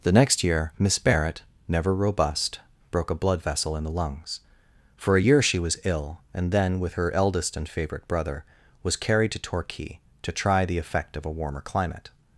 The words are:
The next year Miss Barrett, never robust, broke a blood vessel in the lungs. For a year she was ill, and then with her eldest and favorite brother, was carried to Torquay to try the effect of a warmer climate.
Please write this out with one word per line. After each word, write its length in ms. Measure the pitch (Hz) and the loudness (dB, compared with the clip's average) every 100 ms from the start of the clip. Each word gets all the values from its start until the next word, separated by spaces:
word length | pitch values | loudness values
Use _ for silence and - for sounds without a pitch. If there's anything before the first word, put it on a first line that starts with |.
The 80 | 87 | 6
next 320 | 101 135 - | 6 6 2
year 300 | 87 80 80 - | 2 0 -2 0
Miss 180 | 98 - | 0 2
Barrett, 460 | - 80 78 - - _ - | 2 2 0 -6 -18 _ -2
never 260 | - 95 | 0 2
robust, 640 | 95 101 101 76 76 - - _ _ _ | 2 0 2 0 0 -6 -8 _ _ _
broke 220 | 87 82 | -4 -2
a 40 | |
blood 280 | 80 95 90 | -2 0 0
vessel 320 | 80 76 80 | -2 -4 -4
in 80 | 78 | -4
the 80 | 78 | -4
lungs. 480 | 82 80 71 - - _ _ _ _ _ | -4 -4 -6 -12 -14 _ _ _ _ _
For 200 | _ - | _ 2
a 60 | 95 | 4
year 240 | 104 143 | 6 4
she 160 | - 92 | 4 0
was 220 | 82 - | -2 -2
ill, 380 | 98 80 73 82 _ | -2 -2 -4 -12 _
and 200 | 92 90 | -4 0
then 260 | 101 92 92 | 2 2 0
with 140 | 87 | -2
her 180 | - 85 | -2 -2
eldest 460 | 92 98 90 - - | 2 2 0 -4 -6
and 100 | 78 | -6
favorite 400 | - 78 - - | -4 -6 -6 -4
brother, 380 | 85 78 71 - _ _ _ | -4 -2 -8 -12 _ _ _
was 140 | - | -4
carried 380 | - - 110 110 | -4 2 2 2
to 60 | - | -2
Torquay 600 | - 87 - - 78 80 _ _ | -6 -6 -6 -10 -12 -14 _ _
to 80 | - | -8
try 340 | - 101 95 | -2 2 2
the 120 | 92 87 | 2 -2
effect 400 | - 87 - 78 | -2 -4 -4 -8
of 80 | |
a 60 | 78 | -8
warmer 300 | 78 76 69 | -6 -6 -8
climate. 500 | - 101 87 71 - _ _ | -6 -4 -4 -6 -16 _ _